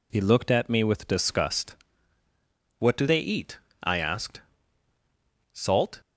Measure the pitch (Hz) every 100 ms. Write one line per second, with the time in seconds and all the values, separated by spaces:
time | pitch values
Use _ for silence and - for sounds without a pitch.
0 | _ 104 98 123 - 120 - 113 110 101
1 | - 98 - - 76 - - - _ _
2 | _ _ _ _ _ _ _ _ 117 -
3 | 139 160 - 214 - - _ _ - 87
4 | 78 92 - - _ _ _ _ _ _
5 | _ _ _ _ _ - - 98 170 -
6 | _